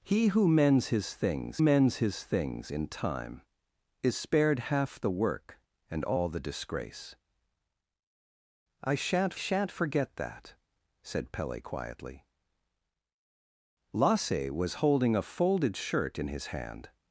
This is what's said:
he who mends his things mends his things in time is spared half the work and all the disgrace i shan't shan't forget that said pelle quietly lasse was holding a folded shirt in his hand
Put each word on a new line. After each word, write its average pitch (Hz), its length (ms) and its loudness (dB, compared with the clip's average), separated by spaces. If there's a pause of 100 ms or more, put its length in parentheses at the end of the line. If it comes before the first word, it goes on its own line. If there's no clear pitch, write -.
he 220 240 4
who 202 200 6
mends 143 400 6
his 107 260 0
things 67 480 -2
mends 143 400 6
his 104 260 -2
things 67 480 -4
in 76 180 -2
time 62 540 -6 (600)
is 127 140 0
spared 151 420 2
half 139 420 -2
the 101 100 0
work 90 500 -4 (300)
and 80 140 -2
all 87 240 -2
the 80 120 -6
disgrace - 760 -10 (1700)
i 143 120 0
shan't 180 400 -2
shan't 196 380 -2
forget 147 460 -2
that - 380 -10 (480)
said - 300 -6
pelle 62 280 -6
quietly 64 640 -10 (1700)
lasse 107 580 2
was 87 240 -2
holding 127 420 2
a 95 60 2
folded 175 540 0
shirt 90 420 -4
in 73 100 -4
his 71 180 -8
hand 57 440 -10 (200)